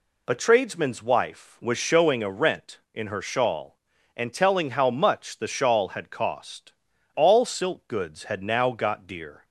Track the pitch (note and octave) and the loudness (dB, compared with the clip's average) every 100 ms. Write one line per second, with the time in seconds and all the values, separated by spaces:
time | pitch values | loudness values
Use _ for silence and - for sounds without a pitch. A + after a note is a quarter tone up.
0 | _ _ - B2 - A#3 B3+ F3 C#3+ A2+ | _ _ -6 -2 4 4 4 -4 -4 -4
1 | G#2+ A#2+ E2+ - - _ A2+ A#2+ - E3 | 2 2 2 -8 -20 _ -4 -2 2 4
2 | E3 B2 G2+ G2 D3+ F2+ - - _ - | 4 2 -2 0 0 0 -10 -20 _ -12
3 | G#2+ G2+ - C3+ A2+ D#2+ C#2 _ _ _ | -8 -8 -6 0 0 -2 -10 _ _ _
4 | _ - A#2+ - F#3+ F#3+ D3 A#2+ C3 A#2+ | _ -10 -10 2 2 2 -2 0 0 2
5 | G3 B2 - - G#2+ - C3 A2+ F#2 G#2 | 0 0 -8 -10 -8 -2 2 2 0 -8
6 | E2 - G#2+ D2 - - - _ _ _ | -12 -6 -6 -6 -14 -18 -20 _ _ _
7 | _ - E3 A3 A#3+ - F#3 - _ G#2+ | _ 2 4 4 2 -4 -6 -6 _ -6
8 | E2+ D#2 - G2+ G2 A#2 B2+ A2+ G#2+ G#2 | -6 -10 -10 -8 -2 0 0 0 -4 -4
9 | F#2 F2+ D#2 D2 _ | -10 -14 -14 -18 _